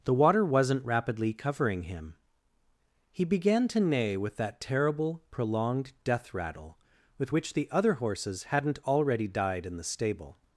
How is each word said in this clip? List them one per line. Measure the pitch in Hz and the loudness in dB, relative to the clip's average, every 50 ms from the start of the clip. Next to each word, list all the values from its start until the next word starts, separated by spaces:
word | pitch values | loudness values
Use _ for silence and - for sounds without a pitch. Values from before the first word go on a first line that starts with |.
| _ | _
The | - 127 | 2 4
water | 127 147 160 190 220 208 | 6 6 6 6 4 2
wasn't | 160 135 135 135 127 135 135 135 | 4 4 4 4 4 2 0 0
rapidly | 120 117 117 117 - 113 110 110 113 110 | 0 0 0 0 0 -2 0 -2 -2 -2
covering | - - 143 135 - 147 110 95 90 85 | -2 -4 -6 -2 0 0 0 0 -2 -4
him; | 82 95 82 78 78 82 _ _ _ _ _ _ _ _ _ _ _ _ _ _ _ _ _ _ _ | -6 -8 -10 -10 -12 -16 _ _ _ _ _ _ _ _ _ _ _ _ _ _ _ _ _ _ _
he | _ - 180 | _ -2 0
began | 165 202 185 170 208 214 233 254 226 | 2 2 2 4 2 4 4 2 2
to | - 226 | 2 2
neigh | 202 170 147 127 113 104 98 | 4 4 4 2 2 0 0
with | 95 101 104 - | -2 -2 -4 -2
that | - 113 101 - _ | -4 -4 -4 -4 _
terrible | - - 135 131 143 151 151 147 156 160 165 165 _ _ | -6 -2 0 2 2 2 0 0 -2 -4 -4 -8 _ _
prolonged | - - 120 110 110 110 113 120 123 135 135 131 - _ _ | -4 -4 -2 0 0 0 0 0 0 -2 -4 -6 -12 _ _
death | 131 120 120 - - - | 0 0 0 -2 -8 -8
rattle | 92 85 80 80 80 78 80 - _ _ _ _ _ _ _ _ | -6 -6 -6 -8 -12 -16 -18 -18 _ _ _ _ _ _ _ _
with | - 135 - | -6 -4 0
which | 147 165 - - - | 0 -2 -2 0 -4
the | - 143 - | -4 -4 0
other | - 175 202 226 185 | 0 2 2 2 0
horses | 120 123 110 98 - - 104 95 90 - | 0 -2 -4 -4 -4 -6 -6 -8 -8 -6
hadn't | - 143 143 139 147 139 - - | -2 -2 0 0 -2 -4 -2 -2
already | 131 139 147 151 139 123 113 110 | 0 0 2 2 2 0 0 -2
died | 101 92 110 98 95 92 90 87 | -2 -2 -2 -2 0 -2 -4 -6
in | 92 87 | -8 -10
the | 85 82 | -8 -8
stable. | - - - 117 107 101 87 - 69 - _ _ _ _ | -10 -6 -2 -2 -2 -2 -4 -10 -18 -18 _ _ _ _